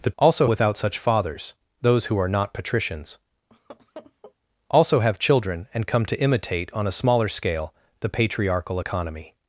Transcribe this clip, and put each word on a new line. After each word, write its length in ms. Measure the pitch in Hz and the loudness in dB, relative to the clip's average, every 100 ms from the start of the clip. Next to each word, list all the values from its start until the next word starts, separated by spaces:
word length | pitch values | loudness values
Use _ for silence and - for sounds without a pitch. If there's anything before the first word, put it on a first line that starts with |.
The 80 | - - | -2 4
also 300 | 156 - 135 | 2 4 2
without 300 | 110 110 104 | 4 2 0
such 220 | 107 - | -4 -2
fathers, 560 | - 110 92 73 - - _ _ | 0 0 -2 -8 -12 -14 _ _
those 260 | 120 123 - | 2 2 2
who 120 | 104 | 0
are 100 | 92 | 0
not 240 | 101 101 | 0 -2
patricians, 640 | - - 117 - 80 73 - _ _ _ _ _ - _ 320 - _ - _ _ _ _ | -6 -4 -4 -4 -8 -12 -14 _ _ _ _ _ -20 _ -20 -20 _ -20 _ _ _ _
also 300 | 147 165 135 | 4 6 4
have 180 | 113 101 | 2 0
children 480 | - 135 98 87 98 | 2 2 2 -6 -6
and 140 | 117 110 | -6 0
come 180 | 120 110 | 0 0
to 140 | - | -2
imitate 520 | 139 123 - 87 87 | 0 0 -2 -4 -4
on 120 | - 104 | -4 -2
a 60 | |
smaller 360 | - 123 120 107 | 0 2 2 0
scale 460 | - 92 80 78 _ _ _ | -2 -4 -4 -6 _ _ _
the 80 | - | -6
patriarchal 680 | - 113 - 98 90 - 92 | 0 0 0 0 0 -2 -6
economy. 560 | 87 95 82 78 80 _ | -4 -6 -6 -10 -16 _